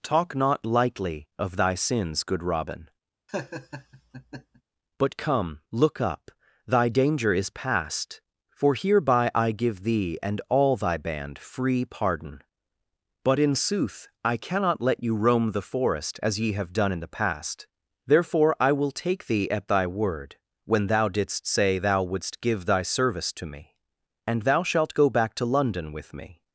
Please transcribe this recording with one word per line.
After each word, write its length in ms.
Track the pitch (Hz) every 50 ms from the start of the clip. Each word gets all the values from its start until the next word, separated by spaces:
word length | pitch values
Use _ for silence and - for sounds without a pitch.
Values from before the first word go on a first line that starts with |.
| -
Talk 320 | - 147 160 175 170 -
not 300 | 135 135 135 143 - -
lightly 600 | 113 113 120 123 123 - - 95 87 80 76 76 _ _
of 200 | - - 92 87
thy 180 | 95 95 92 95
sins, 480 | 95 - - 127 117 95 82 78 - -
good 180 | - 95 85
Robin. 480 | 85 87 85 80 78 80 76 76 78 - _ _ _ _ _ _ _ _ - 180 131 - - 147 - _ - 131 - _ - 131 _ _ - 127 - _ - 131 _ _ _ - _ _ _ _ _ _ _ _
But 180 | 135 135 -
come, 440 | - - 156 139 117 92 82 76 73 _ _
look 300 | - 113 147 156 _ -
up. 300 | 123 95 76 _ _ - _ _ _ _ _ _ _
Thy 220 | - 120 120 120 120
danger 460 | 107 131 131 147 156 139 117 107 92
is 160 | 92 101 -
past, 720 | _ - - 131 120 92 78 76 - - - _ - - _ _ _ _ _ _ _
for 180 | _ 143 143 135
hereby 560 | - - 190 208 202 147 131 123 120 120 120 -
I 180 | - 113 117
give 300 | 110 98 117 120 104 90
thee 360 | 95 113 113 107 98 85 80 -
and 180 | - 101 110 104 - _
all 280 | 123 139 139 139 131
thy 200 | 101 107 90 85
band 420 | 80 78 - 78 73 71 71 71 -
free 460 | - - - - 127 131 127 123 123
pardon. 580 | _ - - 110 95 87 80 82 73 71 71 _ _ _ _ _ _ _ _ _ _ _ _ _ _ _ _
But, 160 | _ 131 131 139
in 160 | 147 147 139
sooth, 540 | - - - 202 202 143 98 - - - - _ _ -
I 140 | 120 120 113
cannot 420 | - - 180 196 202 180 165 -
let 220 | 117 127 127 -
you 120 | - 117 113
roam 380 | 104 107 120 120 117 113 110
the 80 | 95 104
forest 580 | - - - 127 131 110 85 76 73 - - -
as 180 | - 113 104 101
ye 120 | 113 110
have 200 | 101 104 98 87
done 180 | 87 110 104 98
in 100 | 92 85
the 140 | 82 78 -
past; 520 | - 110 98 78 73 - - - - - _ _ _ _ _ _ _ _
therefore 500 | 120 143 165 175 - - 160 151 156 151 _
I 140 | 127 135
will 180 | 147 139 143 143
take 360 | - - - 175 185 - -
thee 240 | - 117 104 95 -
at 180 | - 104 - -
thy 180 | 104 98 92
word, 500 | 90 90 101 110 98 82 73 69 69 - _ _ _ _ _ _
when 220 | - 110 107 101
thou 220 | 95 110 107 110 104
didst 380 | 87 104 98 - - - _
say 320 | - - 117 101 98 95 92
thou 240 | 87 101 98 95
wouldst 380 | 92 87 92 92 - - - _
give 240 | - 117 113 101 87
thy 160 | 98 101 92
service 500 | 90 - - - 127 127 92 85 - - -
to 100 | - 87
me, 320 | 78 71 73 76 _ _ _ _ _ _ _ _ _ _ _ _
and 160 | - 117 117
thou 200 | 104 131 139 165
shalt 320 | 180 - - 165 156 - -
go 160 | - 147 135
back 240 | 110 127 113 113 _
to 100 | - 127
London 480 | 117 127 143 139 123 90 92 78 76
with 220 | 76 78 71 - -
me. 260 | 69 - - 82 _ _ _